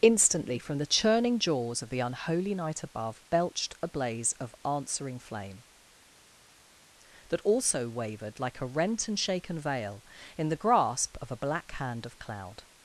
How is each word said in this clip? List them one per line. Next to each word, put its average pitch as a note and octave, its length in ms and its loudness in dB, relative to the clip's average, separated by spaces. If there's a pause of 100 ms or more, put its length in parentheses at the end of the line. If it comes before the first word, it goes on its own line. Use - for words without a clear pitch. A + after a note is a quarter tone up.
Instantly G#3 560 6
from C#3+ 220 -4
the D3+ 80 -2
churning A#3+ 500 4
jaws B2 460 0
of A2+ 60 -12
the B2+ 100 -2
unholy E3+ 560 -2
night D#3+ 260 -4
above A2+ 480 -6
belched - 540 0
a E3 40 -4
blaze A#2+ 520 -2
of B2 160 -10 (100)
answering C#3 540 -4
flame, G2+ 420 -10 (1700)
that - 120 0
also F#3+ 480 2
wavered G#2+ 500 -6
like B2+ 220 -4
a C3 60 -4
rent E3+ 400 0
and G#3 100 -2
shaken F3+ 400 -2
veil A#2+ 460 -4 (340)
in D#3 120 2
the D#3+ 120 0
grasp D#3+ 600 4
of - 100 -10
a B2 60 -6
black C#3+ 380 -4
hand A#2+ 340 -4
of A#2 120 -14
cloud. G2+ 460 -10 (200)